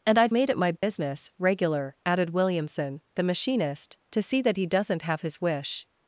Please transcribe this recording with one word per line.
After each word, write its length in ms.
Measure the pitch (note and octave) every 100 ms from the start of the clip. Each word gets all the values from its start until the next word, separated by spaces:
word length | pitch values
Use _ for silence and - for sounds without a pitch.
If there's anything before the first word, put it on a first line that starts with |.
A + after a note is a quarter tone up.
"And 120 | - A3
I've 160 | A#3
made 180 | A#3 C4
it 80 | -
my 140 | F3+
business, 580 | E3+ G#3 - C#3+ C#3 - _
regular," 580 | F#3 F#3+ E3+ D3 C#3 _
added 260 | - F3+ E3+
Williamson, 720 | F3 F#3 F3 D3+ - C#3+ C#3+ _
the 80 | -
machinist, 720 | F3+ F3+ - B3+ D3+ C#3+ - - _
"to 100 | A3
see 180 | - C4
that 140 | B3+ F#3+
he 100 | F3+
doesn't 360 | F#3+ G3+ E3+
have 200 | E3 D#3
his 180 | E3 -
wish." 480 | F3 D3 C3+ - - _